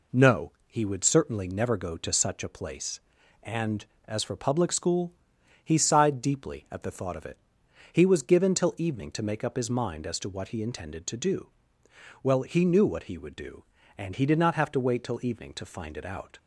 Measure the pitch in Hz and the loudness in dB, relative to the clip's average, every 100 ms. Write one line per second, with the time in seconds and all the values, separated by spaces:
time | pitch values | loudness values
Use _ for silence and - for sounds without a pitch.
0 | _ 123 135 90 76 _ _ 117 104 95 | _ 6 6 6 -4 _ _ -6 -4 0
1 | - 165 - 107 92 95 120 104 92 82 | 4 4 2 -4 -4 -2 0 0 -4 -6
2 | - - 101 - 92 - 85 69 - - | -4 0 -2 -4 -12 -10 -10 -8 -10 -12
3 | _ _ _ _ - 117 110 104 - _ | _ _ _ _ -8 -4 -2 -4 -8 _
4 | - 107 - 98 - 147 175 - 180 175 | -8 -6 -6 -2 0 2 0 0 0 0
5 | 175 _ _ _ _ _ - 160 - 151 | -2 _ _ _ _ _ 0 2 6 6
6 | 151 135 139 139 - 71 _ 92 95 - | 6 2 -2 -4 -6 -12 _ -8 -8 -6
7 | 92 80 67 67 _ _ _ _ - - | -8 -8 -12 -16 _ _ _ _ -2 4
8 | 185 180 - 175 190 180 175 - 165 120 | 6 4 6 4 6 2 0 0 -4 -4
9 | 73 - 104 - 120 - 117 123 110 78 | -8 -4 -4 -2 -4 -4 -2 -2 -2 -4
10 | 82 82 104 95 95 113 107 123 80 80 | -6 -6 -6 -8 -6 -4 -6 -6 -10 -10
11 | 90 117 180 156 - _ _ _ _ - | -10 -4 -2 -2 -6 _ _ _ _ -20
12 | - - 131 131 127 170 180 175 208 82 | -20 -4 2 2 2 2 6 6 4 0
13 | - 85 - - 67 67 _ _ _ - | -8 -10 -10 -12 -14 -14 _ _ _ -10
14 | 98 92 135 156 170 160 143 139 127 123 | -8 -2 2 4 2 0 -2 0 0 -2
15 | - 120 123 107 71 - 107 - 78 76 | -4 -4 -4 -6 -10 -12 -12 -10 -10 -10
16 | 90 98 - - | -10 -10 -12 -18